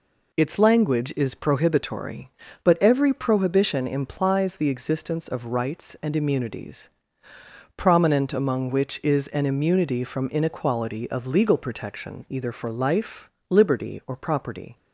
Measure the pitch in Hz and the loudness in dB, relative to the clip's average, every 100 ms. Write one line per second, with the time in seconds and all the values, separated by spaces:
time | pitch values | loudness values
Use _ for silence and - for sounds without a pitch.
0 | _ _ _ - 151 - 214 233 185 123 | _ _ _ 0 0 4 4 6 4 2
1 | 127 - 135 - 156 135 165 151 - - | 0 -2 -2 0 0 2 2 2 -2 -8
2 | 101 - - _ - - - 170 202 254 | -8 -10 -14 _ -20 0 2 6 6 6
3 | 285 262 - 214 185 190 202 135 127 131 | 2 2 0 2 4 2 2 0 -2 -2
4 | 139 - 190 190 190 - 147 127 - 156 | -4 -2 0 2 0 0 -2 -2 -2 -4
5 | - 165 - 123 117 123 127 160 - - | -2 -6 -4 -8 -2 -2 -2 -6 -12 -8
6 | 151 151 147 139 117 101 - - - _ | -4 -2 0 0 -2 -8 -12 -16 -20 _
7 | _ _ - - - - - - 196 170 | _ _ -20 -20 -20 -20 -20 0 4 6
8 | 165 143 139 123 139 131 127 135 139 - | 6 2 0 -2 -2 -2 0 0 -2 -2
9 | 151 143 139 147 139 135 156 185 156 123 | 0 0 0 -2 0 0 2 2 2 -2
10 | 123 135 131 151 156 - 147 120 113 110 | -4 -4 -2 0 -2 -2 -2 0 -2 -4
11 | 120 123 127 151 220 170 - - 104 - | -6 -6 0 2 4 2 0 -6 -8 -10
12 | 101 101 - 131 123 - 117 113 131 180 | -12 -12 -8 -6 -6 -6 -6 -2 0 0
13 | 220 - - _ _ 185 180 123 107 101 | -2 -14 -20 _ _ 0 2 -2 -4 -10
14 | - 127 - 147 - - - 120 _ | -12 -10 -4 -4 -4 -12 -14 -20 _